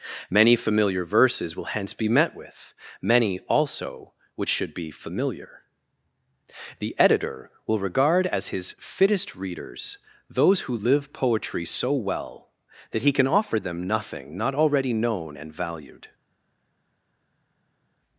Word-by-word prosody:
Many 110 +5 +7
familiar 105 -5 +1
verses 85 -3 +3
will - - -7
hence 100 -2 -3
be 110 -2 -2
met 145 +8 +3
with; - - -17 0.3
many 115 -6 +3
also 150 -2 -1 0.2
which - - -3
should - - 0
be 80 -2 -6
familiar. - - -6 1.1
The - - -5
Editor - - +2 0.2
will 110 -1 0
regard 140 - +2
as 95 - -1
his 90 -1 -4
fittest 195 - +1
readers 95 -3 -5 0.3
those 190 -1 +3
who 125 - -4
live 140 +6 +1
poetry 115 -8 -1
so 125 +10 +1
well, 115 -9 -4 0.4
that 110 - -2
he 145 - +4
can 135 -1 +3
offer 200 - +2
them 90 -3 -6
nothing 95 -8 -4
not 110 +7 -1
already 140 -3 +2
known 110 -10 -2
and 75 +2 -11
valued. 80 -2 -8
110 Hz, 130 wpm, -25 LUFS, 95-135 Hz, 1.1 s, Many